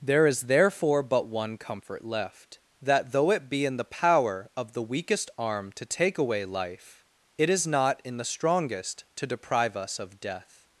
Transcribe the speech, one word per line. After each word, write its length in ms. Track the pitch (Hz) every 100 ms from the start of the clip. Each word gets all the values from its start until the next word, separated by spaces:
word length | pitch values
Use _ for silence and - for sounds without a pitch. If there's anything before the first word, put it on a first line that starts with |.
There 240 | 135 143
is 180 | 156 127
therefore 600 | 120 139 196 - 156 143
but 240 | 131 127 110
one 300 | 110 110 110
comfort 460 | - 104 - 98
left, 560 | 113 113 92 - - - _ _
that 300 | 135 139 131
though 180 | 135 156
it 200 | 208 135
be 160 | 139
in 120 | 143 127
the 80 |
power 640 | 117 - 175 165 117 95 101 -
of 160 | 113
the 80 | 123
weakest 480 | 113 139 170 202 - -
arm 340 | 113 104 98
to 120 | -
take 320 | 120 - 180 185
away 260 | 127 104
life, 640 | 95 95 90 92 - - _ _ _ -
it 120 | 156
is 180 | 190 165
not 340 | 143 135 131
in 140 | 127 120
the 80 |
strongest 800 | 120 - 160 180 147 98 - - _ -
to 100 | 135
deprive 500 | 123 - 123 117 101
us 220 | 95 -
of 200 | 95 101
death. 480 | 104 92 - - _ _